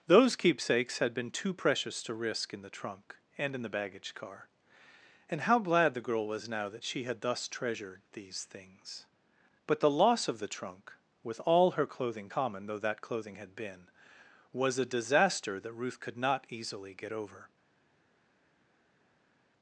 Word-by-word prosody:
Those 235 Hz, +7 st, +10 dB
keepsakes 125 Hz, -8 st, +3 dB
had 120 Hz, -, +1 dB
been 120 Hz, -1 st, -4 dB
too 190 Hz, +10 st, -3 dB
precious 180 Hz, -, +1 dB
to 115 Hz, -, -6 dB
risk 115 Hz, -1 st, -3 dB
in 105 Hz, -2 st, -10 dB
the 100 Hz, -, -15 dB
trunk 100 Hz, 0 st, -11 dB, 0.2 s
and 140 Hz, -3 st, -1 dB
in 130 Hz, -, -5 dB
the 110 Hz, -, -6 dB
baggage 100 Hz, -2 st, -6 dB
car. -, -, -13 dB, 0.8 s
And -, -, -3 dB
how 235 Hz, +3 st, +6 dB
glad 170 Hz, -, +5 dB
the 125 Hz, -, -5 dB
girl 110 Hz, -2 st, -1 dB
was 110 Hz, +1 st, -6 dB
now 105 Hz, -2 st, -3 dB
that 115 Hz, +3 st, -14 dB
she 125 Hz, -, -3 dB
had 120 Hz, -3 st, -5 dB
thus 125 Hz, -1 st, -1 dB
treasured 105 Hz, -6 st, -6 dB
these 95 Hz, -1 st, -8 dB
things. 95 Hz, 0 st, -14 dB, 0.6 s
But 150 Hz, -, +2 dB
the 150 Hz, -, +6 dB
loss 210 Hz, +10 st, +5 dB
of 115 Hz, -, -3 dB
the 100 Hz, -, -5 dB
trunk, 95 Hz, 0 st, -10 dB, 0.3 s
with 115 Hz, -, -7 dB
all 175 Hz, +2 st, +7 dB
her 150 Hz, -3 st, +1 dB
clothing 115 Hz, -7 st, -6 dB
common 100 Hz, -3 st, -3 dB
though 105 Hz, -1 st, -5 dB
that 105 Hz, 0 st, -2 dB
clothing 110 Hz, -4 st, -6 dB
had 95 Hz, -3 st, -16 dB
been 95 Hz, -5 st, -11 dB, 0.6 s
was 130 Hz, +1 st, 0 dB
a 130 Hz, -, +2 dB
disaster 125 Hz, -, +3 dB
that 115 Hz, -, -10 dB
Ruth 125 Hz, +2 st, -7 dB
could 120 Hz, -1 st, -9 dB
not 130 Hz, +2 st, +1 dB
easily 115 Hz, -5 st, -9 dB
get -, -, -10 dB
over. 105 Hz, -3 st, -9 dB
115 Hz, 170 wpm, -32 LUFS, 105-135 Hz, 0.8 s, Those